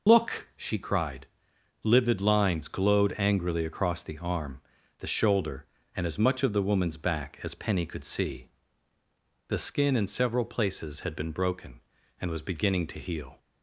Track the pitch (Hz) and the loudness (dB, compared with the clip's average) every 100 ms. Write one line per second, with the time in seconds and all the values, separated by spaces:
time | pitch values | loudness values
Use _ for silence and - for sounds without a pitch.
0 | 208 233 233 - - _ - 101 - 95 | 8 6 6 -10 -12 _ -6 -4 0 0
1 | 78 67 - _ _ _ _ _ 107 123 | 0 -6 -14 _ _ _ _ _ 4 4
2 | 117 101 101 107 98 82 - - 98 104 | 4 2 2 4 2 0 -4 0 2 4
3 | 101 - 101 101 87 85 80 - 92 87 | 2 2 0 2 0 -2 -2 0 -2 -2
4 | - 78 87 87 71 67 _ _ _ _ | -8 -6 -4 -2 -4 -10 _ _ _ _
5 | 92 - 110 98 82 67 - _ _ - | -4 0 2 2 0 -8 -12 _ _ -4
6 | 87 76 117 131 127 104 98 98 90 76 | -2 2 2 2 0 0 2 0 0 -2
7 | 92 78 71 - 85 - - 95 82 80 | -2 -2 -6 -8 -8 -6 -2 0 -2 -6
8 | - - 87 65 - _ _ _ _ _ | -6 -4 -4 -4 -14 _ _ _ _ _
9 | _ _ _ _ _ 95 - - 143 127 | _ _ _ _ _ -2 -2 0 2 2
10 | 98 - 127 120 117 - 101 - 78 73 | 0 0 0 0 -2 0 -2 -2 -8 -6
11 | - 76 80 78 92 90 73 - _ _ | -6 -4 -4 0 0 0 -10 -18 _ _
12 | _ _ 92 80 73 80 101 92 82 76 | _ _ -4 -2 -4 0 2 2 -2 -6
13 | 71 82 67 - _ _ | -6 -6 -8 -16 _ _